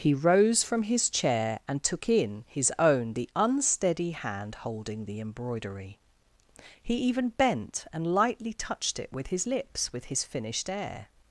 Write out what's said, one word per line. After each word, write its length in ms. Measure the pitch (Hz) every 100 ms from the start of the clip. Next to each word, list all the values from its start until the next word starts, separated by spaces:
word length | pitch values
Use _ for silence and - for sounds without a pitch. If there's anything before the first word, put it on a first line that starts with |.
| 151
He 80 |
rose 480 | 139 165 190 220 226
from 180 | - 233
his 300 | 214 240 -
chair, 480 | - 151 117 110 110 -
and 160 | 143
took 260 | - 170 -
in 340 | 226 113 104 -
his 260 | 143 127 -
own 340 | 165 135 113
the 160 | 117 120
unsteady 720 | - 220 277 269 - 190 165 170
hand 460 | 160 117 101 104
holding 500 | 110 117 110 110 107
the 140 | 101 104
embroidery. 800 | 110 107 123 117 104 98 92 98 _ _ _ _ _ - - -
He 140 | -
even 400 | 240 247 247 247
bent 500 | - 269 143 104 - -
and 220 | 160 170
lightly 380 | 185 233 - 226
touched 440 | 214 - - - -
it 160 | -
with 140 | 127 135
his 180 | 180
lips, 480 | 123 254 - - -
with 120 | 123
his 180 | - 131
finished 480 | - 139 110 120 -
air. 340 | 196 180 95 - _ _